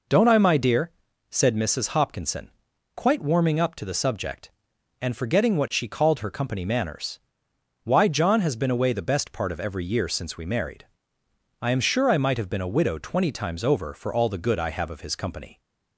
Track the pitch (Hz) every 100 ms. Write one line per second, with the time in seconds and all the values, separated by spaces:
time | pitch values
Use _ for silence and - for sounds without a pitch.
0 | _ 143 233 226 196 156 123 120 165 _
1 | _ _ _ - 131 107 110 - 110 156
2 | 143 - 80 - - _ _ _ _ -
3 | 254 294 143 170 165 151 165 - 98 87
4 | 135 107 76 - - _ _ _ _ _
5 | 127 117 117 175 233 175 127 - 123 -
6 | 156 156 104 - 135 101 90 123 85 -
7 | - - _ _ _ _ _ _ 110 139
8 | 202 143 170 220 170 117 131 120 127 104
9 | 85 143 - - 95 87 101 95 87 113
10 | 85 - 82 - 82 117 76 - - _
11 | _ _ _ _ _ _ 120 127 - 254
12 | 269 170 135 120 95 98 92 117 139 80
13 | - 180 180 - 95 85 117 131 78 71
14 | 110 117 117 98 101 95 82 82 82 82
15 | 76 - 95 78 62 - _ _ _